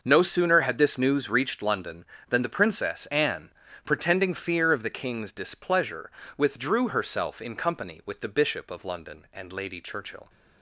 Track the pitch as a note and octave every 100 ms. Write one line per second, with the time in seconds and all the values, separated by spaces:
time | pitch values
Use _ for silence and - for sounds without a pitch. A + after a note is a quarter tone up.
0 | C3 D3 F3+ - F3 E3+ B2+ A#2 D3 -
1 | C3 C#3 A#2 A#2 C3+ - G#2 G2+ F2 E2+
2 | - - - B2 A#2+ - G#3+ - F2+ E2
3 | - D3 D3 E2+ - _ - - - C#3+
4 | E3+ F#3 F#3+ E3+ - E3+ E3 C#3+ G#2+ -
5 | C3 A#2 G#2 - F#2 - - F#3 A#2+ D#2+
6 | - - - - C#3+ A#2 C3+ A3+ B3 B2+
7 | G2+ G#2 E2 - A#2 A2 E3+ B2+ F#2+ D#2
8 | - G2+ A2+ G#2+ D3 - - F2 F#2 F2
9 | D#2+ D#2 - - F#2 F#2+ G2 F2+ - G#2
10 | - - - _ _ _